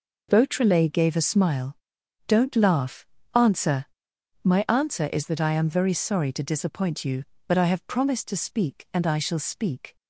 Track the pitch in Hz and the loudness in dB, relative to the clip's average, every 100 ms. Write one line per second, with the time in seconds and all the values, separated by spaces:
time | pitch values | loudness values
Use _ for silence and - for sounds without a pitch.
0 | _ _ _ 202 269 - 226 170 160 170 | _ _ _ 4 4 2 2 4 2 2
1 | 165 160 - 202 185 135 131 - _ _ | 0 0 0 0 0 0 -4 -10 _ _
2 | _ _ - 220 262 233 202 156 131 - | _ _ 0 2 2 2 2 2 0 -8
3 | _ - - 240 233 185 165 135 - _ | _ -20 -2 2 2 2 0 -2 -4 _
4 | _ _ _ _ 185 185 - 240 302 - | _ _ _ _ 0 0 2 0 0 -2
5 | 151 - 147 160 156 156 160 175 190 175 | -2 -2 -4 -2 0 0 0 0 0 -2
6 | - 196 139 131 143 156 165 - 190 156 | -2 -2 -2 -4 -4 -4 -4 -4 -4 -4
7 | 139 131 - - - 180 175 180 - 240 | -4 -6 -8 -20 -2 0 2 -2 -4 -4
8 | 277 247 - 185 - - 160 - - 180 | -2 -4 -6 -8 -6 -4 -4 -4 -6 -2
9 | 170 151 - 165 - - 202 131 - _ | 0 -2 -2 -4 -6 -6 -6 -6 -12 _